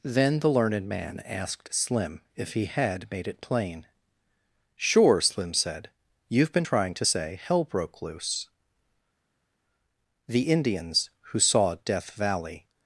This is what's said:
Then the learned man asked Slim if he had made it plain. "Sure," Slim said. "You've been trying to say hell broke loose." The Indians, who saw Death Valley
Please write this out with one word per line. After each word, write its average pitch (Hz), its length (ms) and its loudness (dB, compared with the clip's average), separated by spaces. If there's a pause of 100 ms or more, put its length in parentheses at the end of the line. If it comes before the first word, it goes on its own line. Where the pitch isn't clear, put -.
Then 135 360 2
the 151 100 4
learned 107 380 2
man 90 380 -6
asked - 480 -8
Slim 87 480 -2 (140)
if - 180 -8
he 107 120 0
had 95 460 -4
made 92 160 -6
it 101 120 -8
plain. 90 460 -4 (880)
"Sure," 139 460 6
Slim 87 320 -2
said. 80 380 -4 (360)
"You've 135 240 2
been 175 120 0
trying 101 320 0
to - 120 -4
say 87 400 -2
hell 175 220 0
broke - 380 -6
loose." - 460 -8 (1800)
The 123 220 0
Indians, 101 600 0 (120)
who - 180 -6
saw 98 360 4 (100)
Death 98 260 -2
Valley 87 560 -4 (180)